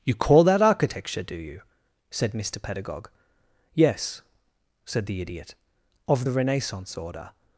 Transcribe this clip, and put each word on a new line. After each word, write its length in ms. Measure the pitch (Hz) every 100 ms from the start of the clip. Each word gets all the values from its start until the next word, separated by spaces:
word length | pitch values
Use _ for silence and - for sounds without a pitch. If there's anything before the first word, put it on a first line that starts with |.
"You 120 | -
call 280 | 117 - 147
that 180 | 175 196
architecture, 580 | 214 214 139 - - -
do 140 | 90
you?" 260 | 85 78 69 - _ _ _ _
said 240 | - 113
Mister 260 | 110 101 -
Pedagog. 520 | - 98 - 76 - _ _ _ _ _ _
"Yes," 480 | - 156 107 - - _ _ _ _ _ _
said 220 | - 120
the 160 | 101 95
Idiot, 320 | 90 85 - - _ _ _ _ -
"of 180 | 135
the 80 | 131
renaissance 680 | 127 131 135 - 95 95 -
order. 340 | 85 80 - _ _